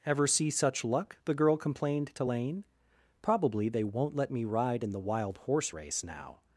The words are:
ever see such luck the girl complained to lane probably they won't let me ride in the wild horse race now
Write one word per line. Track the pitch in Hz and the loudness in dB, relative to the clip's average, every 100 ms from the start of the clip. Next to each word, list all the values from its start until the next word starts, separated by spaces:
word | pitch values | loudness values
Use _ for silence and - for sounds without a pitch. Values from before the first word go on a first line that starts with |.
ever | - 143 143 | 0 2 4
see | - 156 | 4 2
such | - 143 - | 2 2 2
luck | 117 131 202 - | 0 0 0 -8
the | - | -2
girl | 147 156 156 | 4 4 4
complained | 156 139 147 147 147 | 0 -2 -2 -2 -4
to | - | -2
lane | 127 120 123 185 - _ _ _ _ _ | -2 0 -2 -6 -10 _ _ _ _ _
probably | - 220 147 107 110 | 0 4 2 2 0
they | 113 | 0
won't | 107 110 147 147 | -2 -2 -2 -2
let | 139 | -2
me | 127 | -2
ride | 110 110 123 120 | -2 0 0 0
in | 107 | -2
the | 98 | -4
wild | 95 110 101 92 | -2 -2 -2 -6
horse | - 147 - | -2 -2 -2
race | 80 73 - | -10 -8 -8
now | 85 107 135 - _ | -8 -12 -14 -18 _